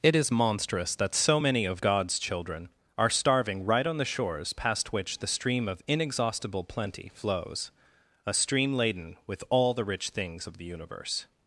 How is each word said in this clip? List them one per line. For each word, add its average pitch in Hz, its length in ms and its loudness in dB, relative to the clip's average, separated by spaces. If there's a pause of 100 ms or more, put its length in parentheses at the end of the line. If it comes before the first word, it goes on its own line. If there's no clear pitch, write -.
It 156 120 6
is 156 160 4
monstrous 107 640 2
that 98 180 0
so 151 260 4
many 131 280 2
of 92 160 -2
God's 98 400 2
children 85 480 -6 (280)
are 113 140 4
starving 107 560 2
right 117 200 4
on 165 120 -2
the 139 60 0
shores 85 480 -4
past - 400 -2
which 101 260 -4
the - 80 -6
stream 123 420 0
of 92 200 -6
inexhaustible 117 760 -2
plenty - 540 -8
flows, - 560 -4 (520)
a 104 80 -2
stream 135 420 2
laden 95 420 0 (100)
with 98 240 -6
all 127 240 4
the 117 100 -2
rich 98 260 -4
things 85 360 -6
of 87 120 -14
the 85 80 -12
universe. - 600 -8 (180)